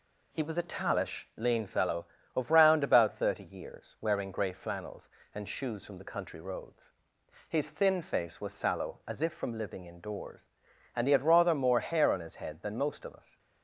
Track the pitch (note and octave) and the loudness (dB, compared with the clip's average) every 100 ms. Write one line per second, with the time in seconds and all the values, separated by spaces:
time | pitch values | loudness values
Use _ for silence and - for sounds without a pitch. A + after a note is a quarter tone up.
0 | _ _ _ - D3+ E3 F3 - F#3 G2 | _ _ _ -4 -2 -2 -4 -4 0 0
1 | F#2 - - - A#2+ A#2 G#2 - F#2 E2+ | 0 -6 -14 -2 0 0 0 0 0 -2
2 | - _ _ - A#2+ D#3+ D#3 D#3 C#3 B2 | -8 _ _ -6 4 8 8 6 6 6
3 | A2 - A2 G2 F2 F#2+ D2 - - - | 6 2 0 0 -8 -10 -10 -12 -18 -6
4 | A2 G2+ G2 G2 G2 F2+ A2 G2 E2+ - | 0 0 0 -2 -2 -2 -6 -4 -6 -12
5 | - _ - - G2+ - C3 G#2+ - F#2 | -18 _ -12 -8 -6 -6 -4 -6 -8 -10
6 | - A2 F#2 E2 F2+ F#2 - _ - _ | -8 -8 -8 -10 -6 -6 -8 _ -20 _
7 | _ _ _ - _ E3 C#3+ - G3 F#3 | _ _ _ -20 _ -2 -2 0 2 2
8 | D3 F#2+ E2+ - G2+ - G#2 F2+ D#2 - | -2 -2 -2 -6 -6 -2 -2 0 -4 -6
9 | - A2 D#3+ - C3 A2+ G#2 G2 F2+ E2+ | -10 -2 -4 -2 -6 -4 -6 -6 -10 -10
10 | G#2+ G2+ D#2+ - - _ _ _ _ - | -8 -6 -8 -12 -20 _ _ _ _ -2
11 | B2 C#3 C#3+ E3+ E3+ D3+ B2+ A#2+ - E3+ | 2 2 6 4 4 2 2 2 2 2
12 | C#3 F#2+ E2 - E2 D#2 G#2+ A2 D3 - | 2 2 -4 -8 -8 -6 -6 -2 -2 -4
13 | - - - - _ _ | -12 -14 -20 -20 _ _